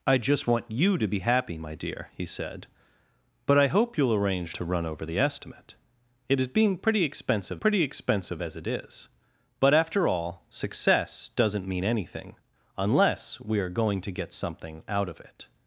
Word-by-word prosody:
"I 135 0 +6
just 135 +3 +1
want 120 -1 +1
you 180 - +3
to 110 - 0
be 100 0 -1
happy, 120 -5 +1
my 80 -1 -8
dear," - - -7
he - - -5
said. - - -7 0.8
"But 140 0 +6
I 140 - +6
hope 210 - +1
you'll 125 -6 +4
arrange 95 -5 -1
to - - -5
run 85 -1 -2
over 80 0 -6
the 85 +3 -2
estimate. 140 -3 -3 0.5
It 135 0 +3
is 130 - +1
being 195 - +2
pretty 220 -4 +3
expensive 110 - -2
pretty 210 -4 +3
expensive 125 - -2
as - - -5
it - - -10
is. - - -6 0.5
But 140 +2 +6
after 165 +4 +3
all, 85 0 -3
success - - +1
doesn't 105 -4 0
mean 90 -1 -2
anything, 110 -4 -3 0.4
unless - - +2
we 105 -1 -1
are 90 -2 -2
going 100 -1 0
to 100 - -6
get - - -6
something 80 -1 -5
out 100 -2 -1
of 85 - -10
it." - - -18
110 Hz, 185 wpm, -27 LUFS, 90-140 Hz, 0.8 s, I